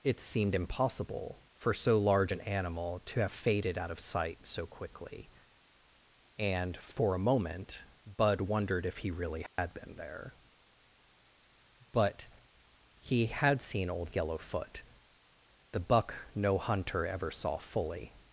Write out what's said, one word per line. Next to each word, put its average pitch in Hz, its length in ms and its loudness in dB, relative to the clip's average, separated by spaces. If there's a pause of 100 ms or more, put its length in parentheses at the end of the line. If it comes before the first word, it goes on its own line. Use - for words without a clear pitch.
It 127 160 0
seemed 101 360 6
impossible - 840 -2 (120)
for - 200 -2
so 110 260 6
large 98 340 4
an 90 100 -2
animal 87 680 -4
to - 140 -2
have 95 120 0
faded 101 440 0
out 85 140 -4
of 82 80 -8
sight - 480 0
so - 180 -2
quickly, - 640 -12 (1080)
and 92 380 -2
for - 380 0
a 92 100 0
moment 98 560 0 (360)
Bud 101 260 4
wondered 95 440 0
if 90 120 -6
he 98 120 -4
really 82 320 -6
had - 320 -6
been - 220 -16
there. 80 380 -12 (1600)
But - 380 0 (720)
he 117 260 0
had 143 340 0
seen 92 300 4
Old 87 240 -6
Yellowfoot, 80 680 -4 (920)
the 104 80 -2
buck 113 340 2 (200)
no 101 240 2
hunter 92 460 -2
ever 90 260 -4
saw - 260 0
fully. - 560 -6 (200)